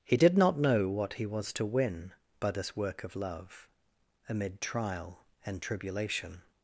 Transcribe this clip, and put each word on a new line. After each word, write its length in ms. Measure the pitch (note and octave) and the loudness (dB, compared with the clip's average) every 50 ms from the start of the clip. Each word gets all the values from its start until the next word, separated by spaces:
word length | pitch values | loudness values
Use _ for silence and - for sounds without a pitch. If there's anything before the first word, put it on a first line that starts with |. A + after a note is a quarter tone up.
| _ | _
He 140 | - B2+ | 2 4
did 200 | A#2+ D#3+ F3 F3+ | 8 8 8 8
not 200 | G3 F#3+ F#3 F3 | 8 6 6 4
know 320 | C#3+ C#3+ C#3 B2 G#2+ G2 F#2+ | 4 4 4 6 4 4 2
what 240 | G2 G#2 G#2 G2 - | 0 -2 -2 -4 -4
he 120 | - A2 | -6 -6
was 280 | G#2 G#2 G#2+ G#2+ - - | -4 -4 -4 -6 -6 -4
to 120 | - A2+ | -4 -4
win 460 | G#2 A2+ C3 C3 A2 F2 E2+ E2+ F#2 - _ _ _ _ _ | 0 2 0 0 0 -2 -6 -10 -14 -16 _ _ _ _ _
by 120 | - G#2 | -4 -2
this 240 | F#2+ G2 F#2 - - | -2 -2 -6 -6 -4
work 280 | G#2+ G#2 F#2+ F2+ - - | -4 -4 -4 -4 -8 -12
of 120 | F#2 - | -10 -6
love, 520 | F#2+ G2 F#2 E2+ E2 F2+ F#2 - - - _ _ _ _ _ _ _ _ _ _ _ _ | -6 -6 -6 -6 -8 -12 -14 -18 -20 -20 _ _ _ _ _ _ _ _ _ _ _ _
amid 340 | - A2+ G#2+ G2+ F#2+ F#2+ - | -6 -4 -2 -2 -4 -4 -6
trial 600 | - - - A#2 A2+ G#2 F#2 F2 E2 E2+ F2+ - _ _ _ _ _ | -8 -4 -4 -2 -2 -2 -4 -4 -8 -10 -14 -18 _ _ _ _ _
and 160 | G#2 G2 F2+ | -8 -8 -6
tribulation. 800 | - - A2+ F#2 G2 F#2+ F#2 G2+ G#2+ G2+ - - - E2+ E2+ F2 - _ _ _ | -4 -6 -6 -4 -4 -4 -4 -4 -4 -2 -4 -6 -6 -8 -14 -16 -18 _ _ _